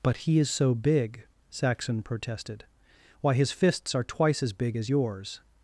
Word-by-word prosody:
"But 125 Hz, -2 st, +2 dB
he 160 Hz, 0 st, +3 dB
is 145 Hz, -4 st, +3 dB
so 130 Hz, -2 st, +3 dB
big," 120 Hz, -3 st, 0 dB, 0.3 s
Saxon 120 Hz, -3 st, -1 dB
protested. 110 Hz, -1 st, -8 dB, 0.6 s
"Why, 140 Hz, -3 st, +3 dB
his 135 Hz, -1 st, +3 dB
fists 185 Hz, -6 st, +1 dB
are 125 Hz, -2 st, 0 dB
twice 155 Hz, +1 st, +1 dB
as 120 Hz, -6 st, -2 dB
big 120 Hz, +2 st, -3 dB
as 115 Hz, +2 st, -4 dB
yours." 110 Hz, -9 st, -2 dB
125 Hz, 170 wpm, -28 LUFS, 115-140 Hz, 0.6 s, he